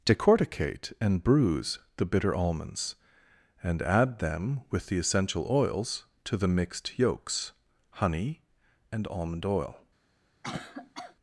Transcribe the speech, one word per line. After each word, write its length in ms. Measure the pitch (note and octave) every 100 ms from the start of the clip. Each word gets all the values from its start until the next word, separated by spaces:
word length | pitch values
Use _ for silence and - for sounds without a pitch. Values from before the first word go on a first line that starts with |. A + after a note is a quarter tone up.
Decorticate 880 | - A2 - A3 E3 - D2 - - -
and 240 | G#2+ F#2+
bruise 540 | A2 D3 A2 D2 - - _ -
the 100 | F2+
bitter 260 | G2 G2+
almonds 640 | F2 F2 D#2+ - - - - _ _ _ _ _ _
and 220 | F#2 E2
add 340 | D2 G2+ C3 A2
them 440 | D#2+ D#2+ G#2 C#3 -
with 160 | G2 -
the 100 | F#2
essential 480 | - G2 F#2+ F2 -
oils 580 | C#3 A#2 F#2 A#2 - _ _
to 140 | - G2
the 100 | F#2
mixed 500 | F2+ F2 - - -
yolks, 540 | B2 C#2 - - - _ _ _ _
honey, 500 | - F#2+ D#2+ A#2+ D#3+ _ _ _ _ _
and 120 | A2+ G2+
almond 360 | F#2 E2 E2+
oil. 400 | F#2+ G2 C#2 - _ _ _ _ _ _ - - - - B3+ - - _